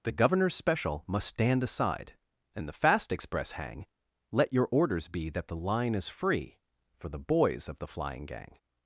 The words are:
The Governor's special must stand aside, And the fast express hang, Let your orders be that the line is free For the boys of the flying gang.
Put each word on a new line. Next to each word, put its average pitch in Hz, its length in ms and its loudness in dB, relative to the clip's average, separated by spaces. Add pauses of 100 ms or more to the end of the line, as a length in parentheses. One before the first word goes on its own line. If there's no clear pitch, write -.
The 117 80 -2
Governor's 175 440 4
special - 500 0
must 101 220 -2
stand 127 360 2
aside, - 500 -2 (420)
And 78 120 -6
the 73 120 -12
fast 180 320 4
express - 400 -4
hang, - 340 -10 (460)
Let 117 200 2
your 123 200 4
orders 123 360 2
be 80 220 -4
that 82 180 -4
the 85 80 -4
line 110 380 0
is 98 160 -2
free - 480 -2 (400)
For 85 120 -8
the 73 100 -6
boys 90 500 2
of 76 80 -10
the 76 100 -8
flying 71 380 -6
gang. 60 320 -12 (280)